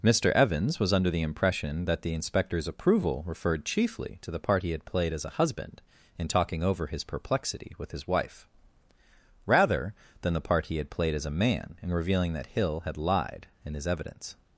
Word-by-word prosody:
Mister 115 +1 +6
Evans 140 +4 +4
was 105 -2 +3
under 95 -2 +4
the 85 -1 0
impression 80 0 0
that 85 -2 0
the 85 -1 -3
inspector's 80 0 -1
approval 70 - +2
referred 80 -2 -2
chiefly 215 - -1
to - - -9
the 85 - -4
part 100 -3 +2
he 85 - -3
had 80 -2 -6
played 85 -3 0
as 80 -2 -4
a - - -10
husband - - -1 0.4
in 85 -2 -4
talking 85 -2 +1
over 90 -4 +1
his - - -5
perplexity - - -3
with - - -10
his - - -9
wife, - - -1 1.0
rather - - +5 0.3
than 90 - 0
the 80 - -1
part - - +1
he 80 - -3
had 75 -2 -4
played 80 -3 -1
as 75 - -3
a 75 - -4
man 100 -1 0
in 90 - -3
revealing 90 +1 +1
that 75 -5 -6
Hill 75 +2 -1
had - - -6
lied 90 +5 -1 0.2
in 75 - -7
his 75 +2 -6
evidence. 90 -4 -5
85 Hz, 200 wpm, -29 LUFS, 80-95 Hz, 1.0 s, Mister